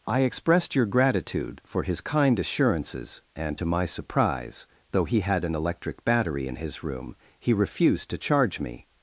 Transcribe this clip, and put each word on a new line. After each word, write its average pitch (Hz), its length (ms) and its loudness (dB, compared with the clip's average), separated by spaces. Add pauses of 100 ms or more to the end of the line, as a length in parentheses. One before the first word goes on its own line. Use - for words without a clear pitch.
I 123 140 2
expressed 165 540 2
your 123 120 4
gratitude 101 760 0
for 92 180 -2
his 85 180 -2
kind 139 380 2
assurances, 80 840 0 (140)
and 76 240 -4
to 90 80 -4
my 85 220 0
surprise, 73 800 -2 (240)
though 92 140 2
he 104 160 2
had 90 220 2
an 82 120 -2
electric 80 500 -4
battery 87 420 0
in 64 100 -6
his - 260 -8
room, 65 340 -6 (220)
he - 140 0
refused 104 580 2
to 82 80 -4
charge 139 400 0
me. 62 300 -8 (140)